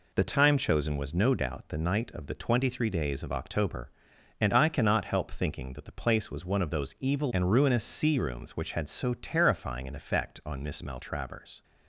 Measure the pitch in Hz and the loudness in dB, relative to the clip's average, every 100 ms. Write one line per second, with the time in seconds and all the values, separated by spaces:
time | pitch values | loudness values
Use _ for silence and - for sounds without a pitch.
0 | _ - 92 - 147 143 - 76 73 73 | _ 0 2 4 6 4 4 2 2 -2
1 | 69 82 113 120 64 65 - 78 82 101 | 0 2 2 2 -2 -4 -6 -2 0 0
2 | 117 - 73 - - 120 131 - 113 90 | -2 -10 -8 -6 0 2 2 0 -2 0
3 | 73 69 71 67 - - 98 69 58 _ | -2 -2 -4 -6 -2 -2 -2 -2 -10 _
4 | _ _ _ _ 104 120 156 147 110 107 | _ _ _ _ 2 4 4 4 4 2
5 | - 95 - - 87 - 65 64 - - | 2 -2 -2 -2 -2 -2 -8 -10 -12 -4
6 | 117 110 - 73 87 98 85 78 71 - | 0 0 0 -8 -2 -2 0 -2 -4 -4
7 | 131 139 143 92 90 117 143 123 - - | -2 0 0 0 4 4 4 2 0 2
8 | 156 143 76 58 60 - 82 - 76 - | 2 2 0 -4 -8 -6 -4 -4 -4 -2
9 | 123 120 - 165 165 101 - 62 65 71 | -2 -4 -4 2 2 2 -4 -6 -6 -8
10 | - 85 - - 76 71 73 - 71 64 | -2 -2 -2 -10 -8 -4 -4 -6 -6 -8
11 | - 73 65 - - - _ _ | -6 -6 -6 -10 -16 -20 _ _